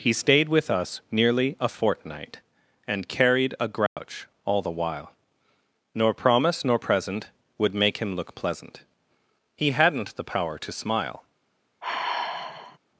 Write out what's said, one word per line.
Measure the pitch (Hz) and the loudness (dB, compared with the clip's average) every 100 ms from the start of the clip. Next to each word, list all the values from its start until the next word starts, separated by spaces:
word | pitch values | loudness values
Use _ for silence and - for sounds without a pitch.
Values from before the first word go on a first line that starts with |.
He | 120 | 2
stayed | 113 - 139 156 | 2 4 4 4
with | 156 - | 2 2
us | 95 87 - _ | -2 -2 -8 _
nearly | 110 117 123 131 139 | 2 2 4 0 -2
a | 123 | -4
fortnight | - 110 - 80 73 - - _ _ _ _ - | 0 0 0 -6 -12 -14 -18 _ _ _ _ -6
And | 101 95 | -6 -6
carried | - 127 127 131 - | 2 4 4 0 -2
a | 113 | -4
grouch | 104 104 - - - - _ | 0 -2 -2 -12 -16 -18 _
all | - 101 | -2 -2
the | 85 85 | -2 -4
while, | 82 76 76 _ _ _ _ _ _ _ _ | -4 -4 -12 _ _ _ _ _ _ _ _
Nor | 110 110 | 0 0
promise | 104 127 120 156 170 | 4 4 4 4 0
nor | 131 117 | 0 0
present | - 98 95 101 - _ _ - | 2 0 0 -6 -8 _ _ -2
would | 104 | 0
make | 101 104 - | 4 2 2
him | 107 | -4
look | 90 85 | -4 -6
pleasant; | - 90 82 - - _ _ _ _ _ _ _ | -4 -4 -4 -10 -20 _ _ _ _ _ _ _
He | _ 151 | _ -2
hadn't | 131 165 139 101 | 4 2 2 -6
the | - | -8
power | 87 101 85 78 | -6 -4 -4 -6
to | - | -10
smile. | - 107 110 71 - _ _ _ _ _ _ - - - - - - - - - - _ | -8 -2 -2 -2 -8 _ _ _ _ _ _ -8 -6 -4 -4 -6 -8 -12 -14 -20 -20 _